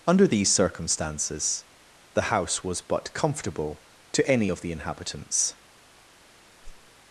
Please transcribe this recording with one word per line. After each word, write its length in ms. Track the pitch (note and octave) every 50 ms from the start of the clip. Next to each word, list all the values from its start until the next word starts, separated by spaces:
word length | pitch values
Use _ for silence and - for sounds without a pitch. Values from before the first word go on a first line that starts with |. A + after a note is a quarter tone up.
| -
Under 180 | - F3 F#3+ G3+
these 260 | D3+ B2 G#2 G2 -
circumstances, 1120 | - - G2 F2 - - E2 D#2+ - - E2+ D#2 D#2 D2+ - - D#2 D2+ - - - - - - - - - - - - - - -
the 180 | G#2+ - - A#2
house 300 | G2+ F2 E2 - - -
was 180 | F#2 F2 -
but 320 | - - F2 - - - -
comfortable 720 | - - D#3 - - - G2+ D2+ - D#2 D2+ D2+ - - - - - - - -
to 140 | - -
any 220 | C#3+ C3+ A#2+ G#2+
of 140 | F#2+ F2 -
the 100 | - F2
inhabitants. 840 | E2 D#2 - F2 D#2 - - - - D2 - - - - - - - - - - - - - - - - - - - - - - - - - - - - - - - - - - - - - -